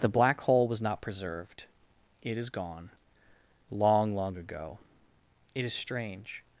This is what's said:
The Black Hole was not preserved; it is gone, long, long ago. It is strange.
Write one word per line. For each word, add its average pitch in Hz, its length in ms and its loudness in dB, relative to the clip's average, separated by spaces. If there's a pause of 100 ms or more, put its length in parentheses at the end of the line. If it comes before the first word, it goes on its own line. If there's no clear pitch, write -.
The 110 80 4
Black 120 320 4
Hole 123 260 6
was 113 140 -2
not 107 180 -2
preserved; 90 640 -8 (580)
it 113 120 -4
is 120 140 -4
gone, 85 400 -8 (800)
long, 107 460 4
long 95 200 -2
ago. 82 440 -10 (760)
It 131 100 -4
is 120 120 -4
strange. 110 680 -8 (160)